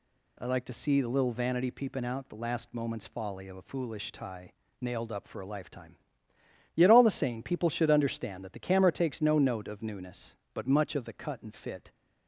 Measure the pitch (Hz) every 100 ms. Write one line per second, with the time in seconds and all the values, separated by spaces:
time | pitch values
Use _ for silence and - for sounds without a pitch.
0 | _ _ _ - 123 127 127 120 - 139
1 | 120 135 127 117 123 123 123 - 135 135
2 | 123 131 131 110 117 120 - 117 117 113
3 | - - 107 95 95 92 - 135 123 107
4 | - - 104 92 90 _ _ _ 123 120
5 | 113 104 - 107 95 104 90 - 82 80
6 | _ _ _ _ _ _ _ - 180 233
7 | 233 - 135 117 - 175 170 - 151 151
8 | 143 - 117 92 92 - - 190 190 -
9 | 165 - 151 156 135 113 104 104 110 101
10 | 90 - - _ _ - 113 143 151 143
11 | 117 - - 127 110 - - 92 - _
12 | _ _